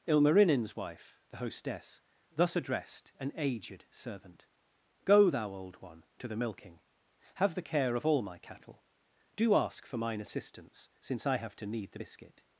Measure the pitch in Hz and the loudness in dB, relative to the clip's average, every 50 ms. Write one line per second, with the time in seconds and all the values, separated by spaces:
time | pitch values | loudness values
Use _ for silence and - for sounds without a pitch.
0 | _ - 151 151 147 147 160 196 208 175 147 123 110 98 - 113 98 87 85 - | _ 4 4 6 6 6 8 6 6 6 4 2 0 -4 -4 -6 -6 -6 -8 -10
1 | - - - _ _ _ - 104 123 117 - - - 139 107 90 - - - - | -18 -20 -20 _ _ _ -8 -6 -6 -6 -6 -6 -8 -6 -8 -8 -10 -16 -20 -20
2 | _ _ _ _ _ _ _ - 175 170 - 175 135 135 127 95 - - - - | _ _ _ _ _ _ _ 2 2 2 2 -2 -2 0 -2 -2 -4 -8 -20 -20
3 | _ - _ - 135 143 - - 151 143 123 110 - - 101 90 - _ - - | _ -20 _ -8 -8 -8 -4 -2 -2 -2 -2 -4 -8 -12 -16 -16 -18 _ -20 -14
4 | - 123 104 95 - 90 87 - _ _ _ _ _ _ _ _ _ _ _ _ | -12 -10 -10 -10 -14 -18 -20 -20 _ _ _ _ _ _ _ _ _ _ _ _
5 | _ 180 202 208 208 185 139 123 110 101 98 95 95 92 87 - - 87 82 82 | _ 6 8 8 8 6 4 -2 -4 -4 -6 -8 -10 -10 -12 -14 -16 -16 -16 -18
6 | - _ _ _ - 110 110 110 123 113 98 - - 92 82 - _ _ _ _ | -20 _ _ _ -8 -6 -4 -4 -4 -4 -6 -8 -16 -20 -20 -20 _ _ _ _
7 | _ _ _ _ _ - _ - 185 202 165 185 - - - 147 135 123 120 120 | _ _ _ _ _ -20 _ 0 0 0 0 -4 -8 -2 0 0 2 2 0 0
8 | - 156 156 135 107 95 87 90 - - - - - - - _ _ _ _ _ | 2 2 2 2 0 -4 -10 -14 -14 -16 -18 -16 -16 -20 -20 _ _ _ _ _
9 | _ _ _ _ _ _ _ - 226 233 202 151 113 98 - - - - - 117 | _ _ _ _ _ _ _ 0 2 4 6 4 4 2 -6 -12 -12 -8 -4 -4
10 | 113 117 110 104 104 - - 131 - - - - 82 - _ - - _ _ _ | -2 -2 -2 -4 -6 -6 -8 -8 -8 -8 -18 -18 -20 -20 _ -20 -20 _ _ _
11 | - - 135 113 - 143 131 117 117 110 - - 110 104 113 113 98 92 - 104 | -6 -6 -6 -2 0 -2 -2 0 -2 -8 -10 -8 -8 -6 -4 -6 -6 -8 -10 -12
12 | - - - - - - _ - _ _ _ | -12 -12 -12 -20 -20 -20 _ -20 _ _ _